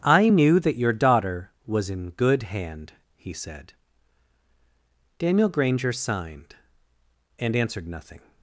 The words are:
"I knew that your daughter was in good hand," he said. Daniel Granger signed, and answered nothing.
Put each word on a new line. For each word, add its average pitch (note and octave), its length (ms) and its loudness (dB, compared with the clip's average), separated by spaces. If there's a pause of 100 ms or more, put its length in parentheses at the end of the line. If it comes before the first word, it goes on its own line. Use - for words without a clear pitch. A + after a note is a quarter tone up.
"I F3+ 260 4
knew F3 320 6
that D#3+ 180 0
your A#2+ 140 2
daughter G#2 600 0 (140)
was G#2+ 240 -2
in F2+ 220 -8
good B2+ 320 0
hand," E2+ 500 -10 (220)
he F2+ 180 -12
said. - 400 -16 (1400)
Daniel G3 320 2
Granger B2+ 420 0
signed, E2+ 640 -8 (840)
and A#2 180 -4
answered G#2+ 300 -4
nothing. E2 340 -14 (220)